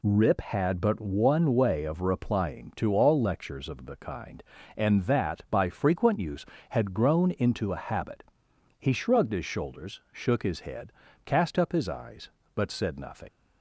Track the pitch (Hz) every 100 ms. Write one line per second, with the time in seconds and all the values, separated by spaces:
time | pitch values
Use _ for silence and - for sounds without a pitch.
0 | 104 101 110 - - 101 92 92 104 104
1 | 107 98 120 156 165 120 127 78 78 82
2 | 92 92 - 101 85 - - - 110 101
3 | 131 156 107 - - 67 65 127 127 -
4 | - 127 113 147 - - - - 107 101
5 | 90 139 80 80 - 104 92 - 143 175
6 | 233 208 82 71 - - - 123 101 92
7 | 127 165 180 - 123 113 104 87 - 101
8 | - - - _ _ _ _ _ 139 123
9 | - 240 120 98 - 107 - - 160 -
10 | _ - - 120 101 82 - 65 - _
11 | - _ - 143 170 - 175 170 95 78
12 | 117 - - _ _ - 101 - 95 69
13 | 67 - - _ _ _